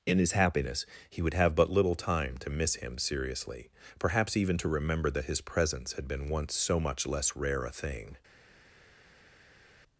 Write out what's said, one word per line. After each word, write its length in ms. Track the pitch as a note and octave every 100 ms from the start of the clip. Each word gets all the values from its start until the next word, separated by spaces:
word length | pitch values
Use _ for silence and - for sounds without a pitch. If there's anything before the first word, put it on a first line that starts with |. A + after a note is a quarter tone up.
| -
In 100 | F#2
his 140 | E2+
happiness 560 | G2+ F#2 D2 B1+ B1 - - -
he 100 | -
would 140 | E2
have 180 | F2+ F2
but 160 | D#2+ D#2+
little 240 | F#2 F#2
time 440 | E2+ - E2+ C2 B1+
to 100 | -
miss 260 | D2 D#2+
him 220 | - A#1+ B1
seriously, 720 | - C#2+ C2 B1+ - A#1+ - _ - -
perhaps 360 | F2 F#2 A2
even 220 | A2 F#2 F2
to 100 | E2+
remember 440 | D2+ D2+ D#2+ D2+
that 140 | C#2+
his 160 | C#2+ C#2+
presence 520 | - - D#2+ C2 B1
had 140 | - C#2
been 200 | C#2 C#2+
once 280 | D#2 C#2+
so 240 | - - F2
much 260 | D2+ -
less 300 | C2 C#2+ -
rare 280 | - C#2+ C2+
a 60 | A#1+
thing. 460 | - D2+ A#1+ G#1+ D2 _ - - - - - - - - - - - - - - - _